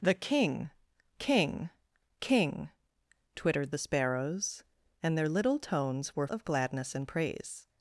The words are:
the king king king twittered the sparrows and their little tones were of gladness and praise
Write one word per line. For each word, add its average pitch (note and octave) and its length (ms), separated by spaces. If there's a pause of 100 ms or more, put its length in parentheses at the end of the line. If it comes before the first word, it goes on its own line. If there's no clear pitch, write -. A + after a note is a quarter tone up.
the F#3 140
king G#3 560 (480)
king F#3+ 500 (500)
king F#3 500 (680)
twittered C#3+ 360
the C#3+ 80
sparrows C#3 880 (380)
and D#3+ 160
their D#3 100
little A3 300
tones C#3 580
were C#3+ 120
of A3 180
gladness C3 500
and C#3 120
praise - 600 (140)